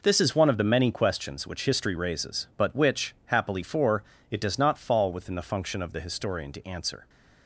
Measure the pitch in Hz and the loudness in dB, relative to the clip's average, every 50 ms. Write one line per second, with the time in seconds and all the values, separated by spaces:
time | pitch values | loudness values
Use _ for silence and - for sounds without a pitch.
0 | - 202 196 - 190 131 - 156 160 147 120 104 104 104 117 127 131 120 - - | 4 2 4 4 2 4 6 6 6 6 6 4 2 4 4 4 4 2 2 2
1 | 117 98 - - - - 69 67 - - 90 - - 139 127 - - 107 90 82 | 2 2 2 0 -8 -10 -10 -10 -10 -10 -10 -4 -2 -2 -2 0 -2 -4 -2 -2
2 | 90 90 82 - - - - - - - _ - 104 - - 127 151 139 120 - | -2 -4 -4 -4 -8 -8 -8 -10 -10 -10 _ -2 -2 -2 2 2 2 2 2 0
3 | - - - _ _ - 123 117 104 - 98 95 85 - - 160 143 113 107 104 | -8 -8 -10 _ _ 0 0 0 0 0 -4 -4 -6 -4 -2 0 2 2 2 0
4 | - _ - _ _ _ - 104 107 101 - - 139 147 151 - - - 120 110 | -2 _ -20 _ _ _ -6 -4 -2 -4 0 2 2 2 2 -2 -2 0 2 2
5 | 101 95 87 90 - - 92 87 85 - 110 98 95 - - 101 90 85 - 82 | 2 2 -2 -6 -8 -6 -8 -8 -6 -4 -4 -4 -4 -6 -6 -6 -6 -6 -8 -8
6 | 80 87 - - - 104 92 85 73 71 69 - - 95 92 87 - - - - | -8 -8 -8 -6 -6 -4 -4 -6 -6 -10 -12 -14 -12 -10 -12 -8 -8 -8 -8 -8
7 | - _ _ _ _ _ _ _ _ | -18 _ _ _ _ _ _ _ _